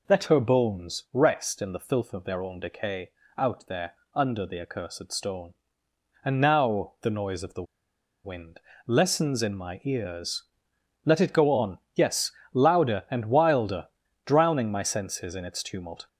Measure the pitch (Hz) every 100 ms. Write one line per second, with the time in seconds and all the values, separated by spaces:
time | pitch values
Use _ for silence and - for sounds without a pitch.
0 | - 190 - 151 113 127 117 95 87 -
1 | _ 120 151 - - - 98 90 - 131
2 | - 98 95 92 92 90 87 - 104 95
3 | 90 _ _ - 131 98 - 90 85 _
4 | _ 143 135 107 90 90 85 - 85 -
5 | 90 - 104 92 85 _ _ _ _ _
6 | _ _ 139 135 143 151 123 104 90 _
7 | 117 104 101 92 92 - 90 _ _ _
8 | _ _ 98 90 82 - _ - - 117
9 | 107 - 151 127 110 98 90 90 139 131
10 | 95 87 87 - _ _ _ _ _ _
11 | 147 160 190 - 147 131 107 90 _ -
12 | 147 - - _ _ 127 147 175 131 101
13 | - 127 107 135 165 139 104 90 - _
14 | _ _ - 147 165 151 113 101 95 107
15 | 95 - 90 92 90 - - 98 87 -
16 | -